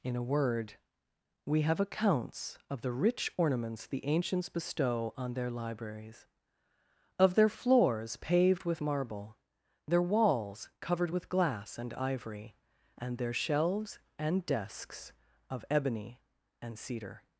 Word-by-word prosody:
In 125 -1 -3
a 120 - -2
word, 120 -5 0 0.7
we 155 +1 +3
have 160 +3 +2
accounts 200 - 0
of 140 -4 -5
the 125 - -2
rich 210 - +1
ornaments 120 - 0
the 135 -1 -5
ancients 175 +4 +1
bestow 120 -9 -1
on 125 -2 -4
their 125 0 -2
libraries; 110 -2 -8 0.9
of 190 -1 +7
their 215 0 +8
floors 205 - +3
paved 180 +2 +4
with 170 -2 -2
marble, 120 -8 -3 0.5
their 175 +2 +5
walls 165 - +2
covered 175 0 0
with 180 +2 -3
glass 150 - 0
and 120 0 -6
ivory, 115 -5 -5 0.4
and 125 0 -5
their 120 -1 -2
shelves 175 - 0 0.2
and 170 +4 0
desks 110 - -5 0.4
of 130 -3 -6
ebony 125 -6 -1 0.4
and 115 -2 -9
cedar. 115 -6 -8
130 Hz, 130 wpm, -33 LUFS, 115-175 Hz, 0.9 s, their